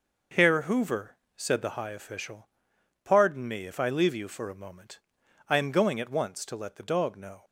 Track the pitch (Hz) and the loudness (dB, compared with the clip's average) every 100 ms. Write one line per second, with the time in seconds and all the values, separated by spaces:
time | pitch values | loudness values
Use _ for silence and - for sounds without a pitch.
0 | _ _ _ - 170 160 151 247 190 113 | _ _ _ 6 6 6 0 -2 0 -2
1 | 101 _ _ - - 123 107 123 110 104 | -4 _ _ -12 -2 0 0 -6 -8 -10
2 | - 101 - 107 _ _ _ _ _ _ | -12 -12 -12 -14 _ _ _ _ _ _
3 | - 202 196 139 120 110 92 - 123 143 | 4 6 6 2 -6 -6 -6 -2 0 4
4 | 175 117 101 - 107 95 98 90 101 - | 2 2 -8 -8 -8 -8 -14 -16 -20 -20
5 | _ _ _ _ _ 143 143 156 208 117 | _ _ _ _ _ 0 4 2 2 0
6 | 120 143 110 92 - 113 101 - - 170 | -4 -4 -4 -6 -10 -8 -10 -12 -4 -2
7 | 151 101 98 95 _ | -2 -6 -16 -18 _